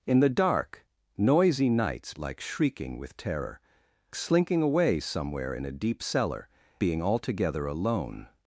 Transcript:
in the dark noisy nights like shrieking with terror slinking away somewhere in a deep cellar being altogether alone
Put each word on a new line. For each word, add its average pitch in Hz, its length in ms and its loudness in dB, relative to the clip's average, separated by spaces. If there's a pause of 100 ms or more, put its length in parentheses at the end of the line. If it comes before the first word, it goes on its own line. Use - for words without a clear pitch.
in 127 140 6
the 143 100 6
dark 131 600 0 (300)
noisy 139 520 4
nights 107 480 -2
like 69 240 -8
shrieking - 580 -4
with 67 180 -12
terror 71 440 -6 (540)
slinking 170 480 2
away 139 380 2
somewhere 71 520 -4
in 64 120 -6
a 69 80 -6
deep 110 280 -4
cellar 85 480 -4 (320)
being 82 220 0
altogether 90 640 -2
alone 73 640 -4 (200)